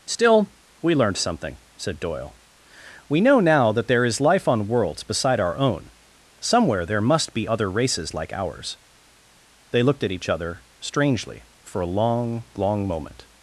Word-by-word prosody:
"Still, 220 -3 +4 0.3
we 165 +1 +2
learned 105 - +2
something," - - -4 0.2
said - - -7
Doyle. - - -8 0.7
"We 150 +4 +2
know 270 +3 +7
now 155 - +5
that 115 +1 -2
there 125 -1 +4
is 120 +1 0
life 180 +6 +3
on 105 -4 +1
worlds 120 +2 -1
beside 125 +2 0
our 90 -4 -1
own. 135 -5 -1 0.5
Somewhere 85 - +2
there 105 +3 -1
must 150 +6 +2
be 110 -2 -4
other 110 -3 -1
races 115 - -1
like - - -8
ours." - - -7 0.9
They 120 - +2
looked 140 +2 +1
at 100 - -2
each 90 -2 -7
other, 85 +1 -4 0.2
strangely, 145 -6 -2 0.2
for - - -8
a 90 - -3
long, 115 +5 -1
long 100 0 -1
moment. 80 -7 -8
115 Hz, 165 wpm, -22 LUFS, 100-140 Hz, 0.9 s, know